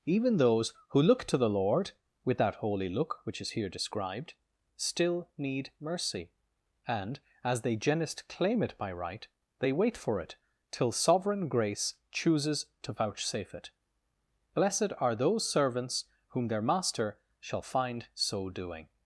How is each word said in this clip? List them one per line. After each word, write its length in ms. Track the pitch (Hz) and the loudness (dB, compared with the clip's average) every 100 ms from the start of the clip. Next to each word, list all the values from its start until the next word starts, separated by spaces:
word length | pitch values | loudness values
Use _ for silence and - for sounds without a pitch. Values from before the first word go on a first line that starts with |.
Even 320 | - 202 247 202 | 2 2 4 6
those 360 | 123 113 113 - _ | 6 6 2 -6 _
who 120 | 139 | 4
look 240 | 160 247 | 6 4
to 120 | - 143 | 2 2
the 120 | 117 | 2
Lord, 420 | 101 95 135 196 _ _ _ | 2 2 0 -2 _ _ _
with 140 | - 123 | -2 2
that 180 | 107 | 0
holy 340 | - 110 101 95 | 0 -4 -2 -2
look 320 | 98 160 - | -2 -2 -4
which 180 | - - | -8 -8
is 100 | 101 | -6
here 180 | - 98 | -4 -4
described, 640 | - - 107 95 101 160 - _ _ _ | -4 -6 -4 -4 -6 -10 -18 _ _ _
still 540 | - - - 175 175 170 - | -8 -6 0 0 0 -6 -6
need 340 | 139 135 135 _ | -4 -4 -6 _
mercy, 520 | 151 175 - 98 85 _ _ _ _ _ - | -6 -4 -4 -6 -10 _ _ _ _ _ -6
and 320 | 113 98 - _ _ | -4 -4 -8 _ _
as 180 | 123 123 | -2 0
they 160 | 123 110 | 0 0
genist 500 | 143 160 160 - - | 2 2 -2 -6 -14
claim 340 | - 180 240 | -2 0 0
it 120 | 127 - | -2 -4
by 140 | 101 | -8
right 360 | 87 87 101 - _ _ _ | -4 -6 -8 -16 _ _ _
they 120 | 131 | -2
wait 240 | 139 233 | 2 0
for 240 | - - 101 | 0 -2 -2
it 160 | 80 - _ _ _ | -4 -14 _ _ _
till 200 | - 123 | -2 0
sovereign 560 | - - 185 196 202 165 | 2 4 4 2 -2 0
grace 480 | 123 104 101 - - _ | 0 0 -2 -6 -8 _
chooses 560 | - 170 156 147 147 - _ | 0 2 4 2 -2 -6 _
to 120 | - | -12
vouchsafe 600 | 117 107 - - 110 95 | -2 -2 -2 -4 -4 -6
it. 160 | 87 - _ _ _ _ _ _ _ _ | -12 -16 _ _ _ _ _ _ _ _
Blessed 360 | - 196 - 202 - | 0 2 2 -2 0
are 160 | 127 | 0
those 320 | 110 139 220 - | 2 2 2 2
servants 580 | 151 135 120 123 - - _ _ | 2 2 0 -4 -6 -6 _ _
whom 180 | 135 117 | -2 0
their 140 | 110 | 0
Master 580 | 117 185 - - 107 - _ _ | 2 2 0 0 -2 -4 _ _
shall 220 | - 104 | -6 -6
find 460 | - 131 127 120 - | -2 -2 -2 -6 -10
so 360 | - - 104 95 | -4 -2 -2 -4
doing. 380 | 95 90 82 80 _ | -6 -8 -8 -14 _